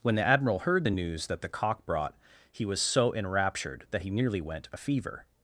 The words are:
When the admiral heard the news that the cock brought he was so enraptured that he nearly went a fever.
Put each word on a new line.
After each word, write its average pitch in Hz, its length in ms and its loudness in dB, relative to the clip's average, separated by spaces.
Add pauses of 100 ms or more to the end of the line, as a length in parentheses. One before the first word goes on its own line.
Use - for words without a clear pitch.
When 113 140 4
the 107 80 4
admiral 123 360 4
heard 180 260 2
the 117 80 2
news 85 360 -2
that 85 160 -4
the 87 80 -8
cock - 360 -2
brought 78 300 -2 (360)
he 110 160 -4
was 98 140 -2
so 123 340 2
enraptured 95 760 -2
that 98 120 -2
he 95 80 -4
nearly 107 300 0
went 80 300 -8
a - 60 -12
fever. - 500 -4 (200)